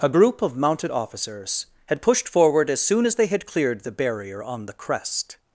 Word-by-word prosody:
A 145 - +5
group 225 - +5
of 180 - -2
mounted 155 +4 0
officers 105 -3 -4 0.2
had 155 - -2
pushed 245 +2 +3
forward 155 -3 +4
as 135 - 0
soon 225 +4 +3
as 235 -1 +2
they 225 - +4
had 200 -1 -3
cleared 125 - -2
the - - -8
barrier 105 -6 -4
on 120 -3 -9
the 100 - -13
crest. - - -4
150 Hz, 205 wpm, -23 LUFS, -, 0.2 s, A